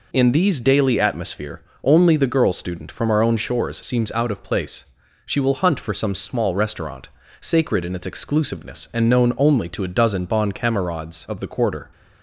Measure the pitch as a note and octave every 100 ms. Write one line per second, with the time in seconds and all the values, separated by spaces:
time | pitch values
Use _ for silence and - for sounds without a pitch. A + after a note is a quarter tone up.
0 | _ C3+ B2 C#3 G3 D3 A#2+ C#3 C3+ G#2
1 | G#2 D#2 E2+ - D2 D#2+ _ _ B2+ D#3+
2 | F3 D#3 C3 C3+ A2+ - F#2+ E2+ D#2 -
3 | A#2 G#2+ A2+ A2+ - B2 D#2+ - - A#2+
4 | A2 A#2 A#2 G2+ - G#2+ D2+ - - _
5 | _ _ - C#3+ C3+ C3 F#3 D3+ - G2+
6 | G#2+ G2 - B2 G#2+ F2+ G#2 - D#2 C2+
7 | - _ _ - - E3 D#3 G2+ F2 F2+
8 | F#2 - - D3 D3+ E2+ - - - A#2
9 | A2+ B2 A#2+ A#2+ D3 C3+ F2 - F#2 G2+
10 | A#2 G2 F2+ A2 G#2 F#2+ A#2+ A2 F2+ E2
11 | D#2+ - - G#2+ G2+ - A#2 D#2+ C#2 _
12 | _ _